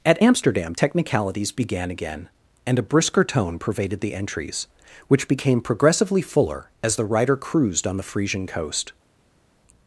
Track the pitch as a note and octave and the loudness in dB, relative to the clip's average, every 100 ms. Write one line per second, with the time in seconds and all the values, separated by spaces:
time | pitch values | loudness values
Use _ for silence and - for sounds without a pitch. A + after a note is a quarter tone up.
0 | D#3+ E3 A3+ B3 - G2 E2 E2+ D3 F3 | 2 4 4 4 2 0 -4 0 0 2
1 | D#3+ A2+ G2 G2+ G2+ - A2 F#2 F2+ F2 | 0 0 0 -4 -6 -4 -4 -4 -4 -6
2 | E2 D2+ - _ _ _ - B2+ G2+ D3+ | -8 -8 -14 _ _ _ -2 0 4 2
3 | E3 - F#3 C#3 F2+ E2+ - G2+ G2 G2+ | 4 2 2 2 0 -4 -4 -4 -4 -4
4 | G#2+ F#2+ G2 - D2 - - _ - - | -6 -6 -6 -6 -8 -10 -12 _ -20 -20
5 | _ C3+ - C3 C#3 B2 - A#2 D3 F3 | _ 2 4 0 2 2 0 4 4 4
6 | F#3+ F#3+ - D3+ F#2 D2 - _ A2+ - | 0 0 2 0 0 -4 -12 _ -4 -2
7 | G#2+ A2 B2 C3+ - E3 A#2 E2 G2+ F#2+ | 0 2 2 0 0 0 2 0 -4 -6
8 | - G#2 G2+ G2+ F#2 - D2+ - - - | -4 -4 -2 -4 -6 -6 -6 -6 -10 -16
9 | _ _ _ _ _ _ _ _ | _ _ _ _ _ _ _ _